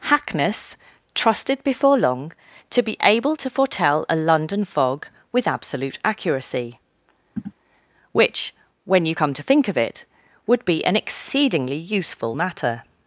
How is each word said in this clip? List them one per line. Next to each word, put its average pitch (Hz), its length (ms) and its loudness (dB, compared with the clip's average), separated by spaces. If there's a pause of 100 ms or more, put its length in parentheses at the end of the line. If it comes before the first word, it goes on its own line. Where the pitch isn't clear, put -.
Hackness - 720 -2 (360)
trusted - 500 0
before 277 340 4
long 139 360 0 (360)
to - 120 2
be 208 220 -6
able 233 320 2
to 294 160 -6
foretell 180 600 0
a 160 60 2
London 160 500 2
fog 135 420 -2 (260)
with 240 140 0
absolute 135 580 -4
accuracy, 131 720 -4 (1300)
which, - 420 2 (300)
when 180 220 2
you 160 80 0
come 147 220 0
to 147 80 -8
think 277 260 2
of 175 100 -2
it, - 280 -4 (400)
would 240 200 2
be 160 180 0
an 185 120 2
exceedingly 180 840 -2
useful 165 580 -4
matter. 139 480 -4 (240)